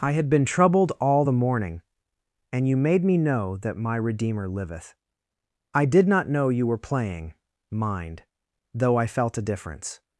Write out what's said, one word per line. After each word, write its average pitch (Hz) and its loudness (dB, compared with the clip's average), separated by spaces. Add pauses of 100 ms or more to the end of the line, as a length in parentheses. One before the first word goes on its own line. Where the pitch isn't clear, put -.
I 143 0
had 151 0
been 143 6
troubled 180 4
all 139 2
the 127 2
morning; 107 -2 (720)
and 127 0
you 131 2
made 165 2
me 185 2
know 117 0
that 98 -6
my 113 -4
Redeemer 110 -2
liveth. 92 -8 (800)
I 147 2
did 175 4
not 196 0
know 143 0
you 123 0
were 117 0
playing, 92 -6 (360)
mind, 95 -6 (520)
though 123 2
I 117 0
felt 117 -2
a 107 -6
difference. 95 -8 (180)